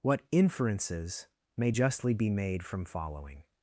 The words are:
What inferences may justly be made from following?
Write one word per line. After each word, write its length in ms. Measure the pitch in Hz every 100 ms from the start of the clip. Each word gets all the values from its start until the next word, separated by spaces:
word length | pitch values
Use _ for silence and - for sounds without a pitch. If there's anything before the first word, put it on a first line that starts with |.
What 200 | 131 226 _
inferences 960 | 165 185 - 120 98 - 87 82 - - _ _
may 160 | - 120
justly 440 | 117 131 - 123
be 160 | 110 107
made 340 | 101 98 92
from 220 | - 95
following? 580 | 87 85 78 73 71 71 - _